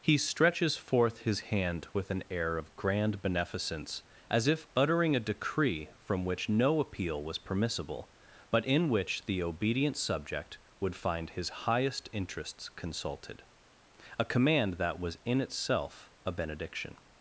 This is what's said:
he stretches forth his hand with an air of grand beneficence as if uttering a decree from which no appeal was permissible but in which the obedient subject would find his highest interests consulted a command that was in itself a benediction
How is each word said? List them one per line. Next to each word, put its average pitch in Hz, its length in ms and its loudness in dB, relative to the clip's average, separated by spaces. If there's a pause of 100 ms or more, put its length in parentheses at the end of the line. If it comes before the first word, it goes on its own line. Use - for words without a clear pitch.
he 151 140 6
stretches 165 600 2
forth 117 420 4
his - 320 -2
hand 90 420 0
with 95 160 -2
an 95 220 -2
air 82 260 0
of 80 220 -6
grand 104 440 0
beneficence 87 800 -2 (260)
as 117 180 2
if 156 200 0 (100)
uttering 160 360 4
a 110 140 0
decree 101 640 -2 (100)
from 92 240 -2
which 90 240 -2
no 127 320 4
appeal 82 420 -2
was 78 160 -6
permissible 90 720 -2 (400)
but 113 160 2
in 151 220 4
which 101 380 0
the 92 180 0
obedient 117 540 0
subject 76 600 -4 (220)
would 95 160 -2
find 82 340 -2
his - 380 -6
highest 127 460 0
interests - 560 -6
consulted - 720 -8 (760)
a 113 60 0
command 127 500 4
that 85 240 -2
was 87 280 -4
in 127 160 2
itself - 680 -4 (140)
a 92 80 -2
benediction 80 640 -6 (240)